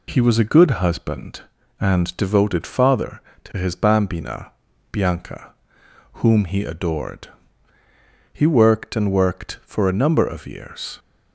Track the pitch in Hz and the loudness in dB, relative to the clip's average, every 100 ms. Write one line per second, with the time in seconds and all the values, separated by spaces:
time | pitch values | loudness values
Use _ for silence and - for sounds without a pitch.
0 | - 127 120 113 110 156 170 92 90 85 | -2 0 2 2 4 6 6 4 0 -2
1 | - 73 - - - _ _ _ 98 92 | -6 -8 -10 -18 -20 _ _ _ 0 2
2 | 87 - 95 101 101 87 - - 131 123 | 0 -2 0 2 2 -2 -4 0 2 2
3 | - - _ _ - 92 92 - 107 107 | -4 -10 _ _ -10 -4 -4 0 2 2
4 | 101 85 60 55 - _ _ _ _ 107 | 0 -4 -8 -12 -14 _ _ _ _ -2
5 | 92 87 - - - _ _ _ _ - | 0 -2 -6 -16 -16 _ _ _ _ -20
6 | _ - 117 110 90 98 - 80 87 78 | _ 0 2 2 2 -4 -4 -4 -4 -4
7 | 50 50 - - _ _ _ _ _ _ | -6 -12 -20 -20 _ _ _ _ _ _
8 | _ _ _ - 151 139 110 110 - 110 | _ _ _ -2 2 6 4 4 -2 -2
9 | 104 95 92 - - - _ - 95 95 | 0 2 0 -2 -14 -16 _ -2 0 2
10 | 143 147 - 76 - 50 - - - - | 0 2 0 -4 -12 -14 -16 -14 -14 -14
11 | _ _ _ | _ _ _